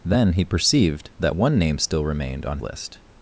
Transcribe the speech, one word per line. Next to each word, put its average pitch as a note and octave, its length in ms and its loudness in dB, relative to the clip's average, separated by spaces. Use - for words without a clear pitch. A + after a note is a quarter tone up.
Then G2+ 300 2
he F2+ 120 2
perceived E2+ 640 0
that - 160 0
one A#2+ 260 2
name D#2 200 2
still D#2 260 -2
remained C#2 420 -4
on C#2+ 140 -4
list. - 380 -12